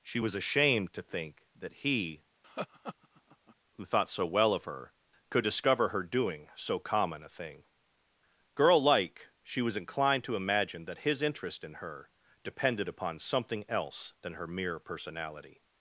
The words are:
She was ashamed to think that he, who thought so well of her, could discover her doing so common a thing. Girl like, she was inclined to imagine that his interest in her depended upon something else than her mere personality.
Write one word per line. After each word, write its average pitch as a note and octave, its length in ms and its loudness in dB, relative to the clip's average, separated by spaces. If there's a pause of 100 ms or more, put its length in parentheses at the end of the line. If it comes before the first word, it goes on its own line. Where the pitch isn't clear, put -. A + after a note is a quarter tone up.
She - 160 -4
was A2 180 0
ashamed A#2 580 2
to F#2+ 100 -8
think D#2+ 520 -8
that - 180 -10
he, G2 480 -2 (1500)
who G2 120 -12
thought G2+ 240 2
so G2 160 -2
well G2+ 280 4
of F2+ 120 -2
her, C2+ 280 -12 (360)
could A#2 160 2
discover A2+ 460 2
her G2 140 -2
doing F2+ 520 -2
so - 240 -4
common E2+ 460 0
a D2+ 40 -18
thing. D#2 360 -14 (920)
Girl D#3 280 8
like, B2 460 4 (140)
she - 200 -4
was A#2 140 0
inclined C3+ 480 0
to A#2 120 -2
imagine G2 480 0
that - 160 -8
his C#3+ 220 0
interest D3 420 -4
in D#2 100 -14
her D2+ 360 -12 (340)
depended G#2+ 440 0
upon E2 300 -6
something A2+ 500 -2
else F2 540 -4
than E2 120 -8
her E2 140 -8
mere F2 300 -4
personality. D#2 840 -10 (180)